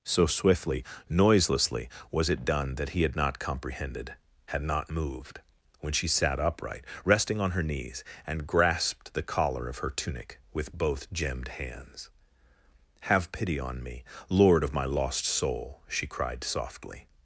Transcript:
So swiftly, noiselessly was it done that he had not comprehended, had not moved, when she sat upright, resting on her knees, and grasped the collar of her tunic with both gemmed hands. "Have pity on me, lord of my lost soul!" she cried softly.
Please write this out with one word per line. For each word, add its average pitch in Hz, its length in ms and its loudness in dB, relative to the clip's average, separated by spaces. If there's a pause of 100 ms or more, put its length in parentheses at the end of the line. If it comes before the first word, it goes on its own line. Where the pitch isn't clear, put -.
So - 220 4
swiftly, 82 580 2 (260)
noiselessly 82 760 4 (240)
was 80 180 2
it 64 160 0
done 71 300 0
that 69 140 -4
he 82 140 2
had 69 120 0
not 71 240 -2
comprehended, 65 760 -6 (320)
had 73 160 -4
not 76 260 -2
moved, 71 520 -6 (400)
when 76 120 -4
she - 140 -2
sat 71 320 0
upright, - 460 -4 (200)
resting 107 340 4
on 95 120 2
her 87 120 0
knees, 69 400 -4 (220)
and 78 220 -6
grasped - 680 2
the 71 100 -2
collar 65 440 0
of 64 120 -8
her 71 120 -4
tunic - 480 -8 (140)
with 76 220 -4
both 78 380 -2
gemmed 67 360 -4
hands. - 600 -12 (920)
"Have 95 300 2
pity 85 280 -2
on 64 240 -6
me, 62 200 -10 (240)
lord 92 360 8
of 67 100 -2
my 67 120 0
lost 69 400 -2
soul!" 64 600 -4
she - 200 -4
cried 60 360 -6
softly. - 640 -8 (180)